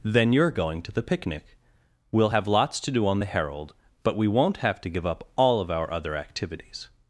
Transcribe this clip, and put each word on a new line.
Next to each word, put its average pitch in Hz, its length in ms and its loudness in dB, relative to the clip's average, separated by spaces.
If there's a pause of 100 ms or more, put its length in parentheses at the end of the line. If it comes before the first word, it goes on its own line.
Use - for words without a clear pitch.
"Then 113 300 4
you're 156 160 4
going 82 320 -2
to - 100 -12
the - 120 -2
picnic. - 560 -6 (520)
We'll 110 200 4
have 104 200 0
lots 107 340 2
to 147 100 -6
do 113 160 2
on 98 140 2
the 101 60 0
Herald 76 480 -6 (300)
but 101 140 2
we 107 100 2
won't 135 300 2
have 107 240 -2
to - 80 -8
give 85 160 -4
up 82 320 -4
all 127 240 4
of 85 100 -4
our 82 180 -2
other 78 280 -6
activities." - 720 -10 (200)